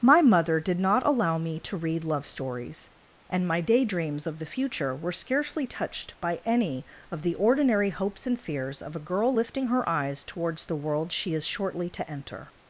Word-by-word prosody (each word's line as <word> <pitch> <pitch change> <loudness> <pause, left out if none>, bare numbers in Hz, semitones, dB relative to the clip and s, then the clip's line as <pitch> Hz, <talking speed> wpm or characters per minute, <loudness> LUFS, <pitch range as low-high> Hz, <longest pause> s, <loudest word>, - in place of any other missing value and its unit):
My 290 +7 +9
mother 170 - +6
did 180 +2 -1
not 195 +7 +3
allow 230 - +3
me 160 -1 -3
to 195 - -2
read 165 0 -2
love 150 -3 -1
stories, 125 - -6 0.4
and 185 0 0
my 165 -1 +1
daydreams 170 - +1
of 160 -1 -5
the 160 - -6
future 160 - -2
were 165 +6 -4
scarcely 280 - +1
touched - - -5
by 170 -1 -1
any 220 - +1 0.2
of 165 -3 -7
the 170 -1 +1
ordinary 220 -2 +4
hopes 195 +5 -3
and 245 -1 0
fears 135 - -5
of 150 - -10
a - - -4
girl 195 - +1
lifting 250 +2 0
her 250 +1 +1
eyes 140 -4 -1
towards 170 -2 -2
the 165 - -3
world 155 +3 -2
she 175 - 0
is 155 -1 -1
shortly 180 -3 -1
to 160 - -6
enter. 140 -1 -10
170 Hz, 195 wpm, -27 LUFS, 155-225 Hz, 0.4 s, My